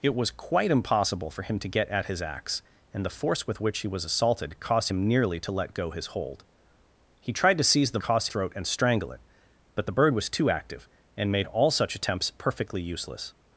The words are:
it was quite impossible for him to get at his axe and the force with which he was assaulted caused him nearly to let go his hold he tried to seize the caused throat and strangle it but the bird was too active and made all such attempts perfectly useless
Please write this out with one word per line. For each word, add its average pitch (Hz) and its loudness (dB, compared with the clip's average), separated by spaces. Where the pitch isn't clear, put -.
it 143 2
was 117 0
quite 190 0
impossible 104 2
for 92 -8
him 104 -2
to 104 -6
get 104 2
at 98 0
his 90 -4
axe - -8
and 101 -4
the 90 -2
force - -2
with 110 -4
which 107 0
he - -4
was 95 -2
assaulted 80 0
caused 113 0
him 98 2
nearly 107 2
to 104 -6
let 95 -4
go 85 -2
his 76 -8
hold 69 -8
he 123 -6
tried 185 4
to 139 2
seize 143 4
the 107 -2
caused 113 0
throat 95 -2
and 95 -6
strangle 104 2
it 64 -16
but 87 0
the 92 -4
bird 143 6
was 107 0
too 151 2
active - -4
and 101 0
made 101 2
all 135 2
such - 0
attempts - -2
perfectly - -4
useless 87 -8